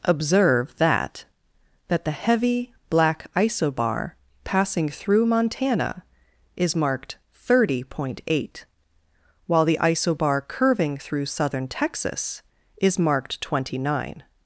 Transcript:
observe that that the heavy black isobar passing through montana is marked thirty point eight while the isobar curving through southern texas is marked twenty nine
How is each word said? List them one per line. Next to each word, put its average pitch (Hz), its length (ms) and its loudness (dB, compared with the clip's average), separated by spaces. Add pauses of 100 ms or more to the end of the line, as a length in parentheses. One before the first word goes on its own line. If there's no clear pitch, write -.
observe 151 720 2
that - 480 0 (640)
that - 180 -2
the 156 60 -2
heavy 240 600 0 (180)
black 160 460 2
isobar 131 760 0 (300)
passing 185 460 0
through 214 380 2
montana 226 760 0 (520)
is 175 200 0
marked 139 420 -2 (140)
thirty 175 520 2
point - 420 -8
eight - 400 -4 (800)
while 165 180 4
the 156 160 2
isobar 160 640 0
curving 190 560 0
through 143 300 -4
southern 135 400 -2
texas - 760 -6 (400)
is 190 160 2
marked 147 440 -2
twenty 131 440 -4
nine 131 380 -4 (220)